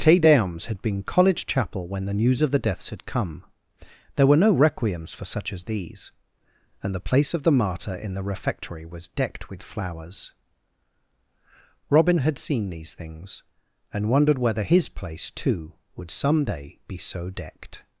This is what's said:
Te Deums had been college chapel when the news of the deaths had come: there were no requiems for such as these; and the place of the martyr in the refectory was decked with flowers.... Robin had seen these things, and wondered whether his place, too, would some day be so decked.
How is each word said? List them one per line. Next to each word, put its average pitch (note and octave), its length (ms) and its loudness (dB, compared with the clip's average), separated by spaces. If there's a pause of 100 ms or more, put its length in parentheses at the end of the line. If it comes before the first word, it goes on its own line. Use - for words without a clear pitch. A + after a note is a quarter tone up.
Te E3 140 8
Deums A#2+ 480 4
had G#2+ 160 -6
been G2 220 -2
college - 420 2
chapel F#2+ 420 -2
when G2 180 -4
the G2+ 140 -2
news B2 220 2
of D3 80 2
the C3+ 160 0
deaths G2 240 0
had - 160 -10
come: E2+ 380 -4 (720)
there C#3 100 6
were D3 180 6
no A3 80 6
requiems A#2 640 2
for - 120 -6
such - 280 0
as - 120 -2
these; - 460 -6 (680)
and G2 140 -4
the F#2 120 -6
place C#3+ 280 2
of D3 80 -6
the E3 80 4
martyr G2+ 440 2
in F#2+ 200 -6
the F#2+ 80 -4
refectory F#2 600 -6
was E2 260 -8
decked - 420 -6
with F#2 100 -12
flowers.... F2 720 -6 (1600)
Robin D#3+ 260 4
had C#3 220 0
seen G#2+ 320 0
these D#2+ 240 -4
things, D#2+ 480 -10 (500)
and G#2 160 -2
wondered C#3 300 2
whether A2+ 240 -2
his E3+ 260 4
place, - 400 -4
too, E2+ 440 -2 (220)
would F2 140 -8
some D3+ 360 2
day D2 420 -8
be F#2 100 -8
so F2 320 -2
decked. - 540 -12 (180)